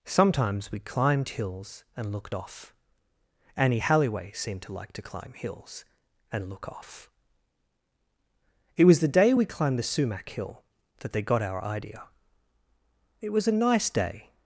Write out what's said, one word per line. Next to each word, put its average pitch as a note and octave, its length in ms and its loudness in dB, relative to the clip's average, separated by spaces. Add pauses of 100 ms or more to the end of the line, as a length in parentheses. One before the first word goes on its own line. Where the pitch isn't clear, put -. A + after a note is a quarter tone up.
Sometimes A#2 640 2
we G#2 80 -6
climbed C3+ 500 0
hills F#2+ 540 -8 (120)
and G#2+ 160 -6
looked G#2 240 -8
off. - 400 -12 (800)
Annie C3 240 2
Halliway G#2+ 540 0
seemed F#2+ 300 -8
to - 100 -12
like F#2 220 -12
to G#2 80 -10
climb - 340 -12
hills - 480 -12 (480)
and G2 160 -6
look F#2+ 200 -12
off. - 420 -16 (1700)
It E3+ 80 6
was F3 160 10
the D#3 80 2
day G3 260 6
we B3 120 4
climbed C#3 340 0
the A2+ 40 -2
Sumac A2+ 460 -4
Hill - 340 -10 (360)
that - 140 -10
they G#2+ 80 0
got A2+ 200 2
our F#2+ 240 -4
Idea! G#2+ 380 -8 (1200)
It G#3+ 100 -6
was G#3 160 2
a A3 40 4
nice A3+ 380 2
day! G2 400 -4 (160)